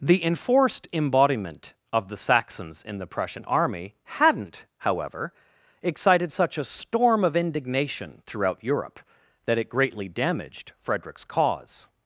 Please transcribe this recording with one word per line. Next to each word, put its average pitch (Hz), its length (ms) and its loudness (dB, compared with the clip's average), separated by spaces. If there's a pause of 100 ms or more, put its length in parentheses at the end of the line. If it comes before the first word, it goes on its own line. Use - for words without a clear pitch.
The 165 220 4
enforced 247 640 2
embodiment 131 840 2 (180)
of 110 140 0
the 101 100 -10
Saxons 107 640 0
in 104 160 -8
the 95 80 -6
Prussian 90 400 -8
army 113 480 -2 (120)
hadn't, 185 600 0 (140)
however, 90 520 -2 (520)
excited 175 480 2
such - 260 0
a 147 60 -4
storm 226 600 0
of 156 120 2
indignation 139 920 -2
throughout 98 380 -2
Europe 120 360 -4 (460)
that 117 140 2
it 113 100 -4
greatly 117 380 -2
damaged 110 720 -6
Frederick's 90 440 -6
cause. 98 640 -4 (180)